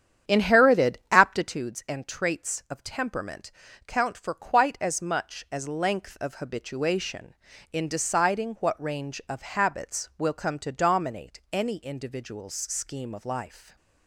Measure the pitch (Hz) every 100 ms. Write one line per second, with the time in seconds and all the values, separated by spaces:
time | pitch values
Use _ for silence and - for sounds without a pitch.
0 | _ _ - 208 185 226 262 208 123 -
1 | _ 185 196 - 165 156 120 120 - 139
2 | 127 - 175 165 - - _ 147 - -
3 | 254 - 98 - - _ - - - 247
4 | 240 233 - 160 - 240 277 - 180 165
5 | 175 160 - - - 143 139 156 180 196
6 | - - 143 - 131 123 - 131 156 185
7 | - - - _ _ - - 160 160 160
8 | - 175 180 202 226 214 175 - 151 147
9 | 139 139 - 135 - - 202 - - -
10 | - - 156 - 170 147 147 131 170 185
11 | 151 110 67 - _ 185 233 196 131 139
12 | 127 127 120 107 98 - - - - 139
13 | 123 104 123 127 101 - - _ _ _